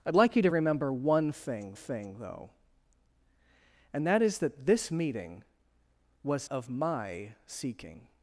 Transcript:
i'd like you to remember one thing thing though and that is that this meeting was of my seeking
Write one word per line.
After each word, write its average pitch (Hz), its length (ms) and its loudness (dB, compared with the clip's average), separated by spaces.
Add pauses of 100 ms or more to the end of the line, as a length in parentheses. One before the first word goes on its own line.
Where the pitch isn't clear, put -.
i'd 165 100 0
like 233 200 8
you 233 80 6
to 185 80 6
remember 156 420 2
one 151 400 2
thing 104 440 -8
thing 104 460 -8
though - 320 -12 (1400)
and 151 140 0
that 214 160 4
is 214 160 2
that 139 280 -2
this 226 240 2
meeting 110 520 -4 (800)
was 143 260 -2
of 123 200 -6
my 117 600 -4 (180)
seeking 107 640 -10 (140)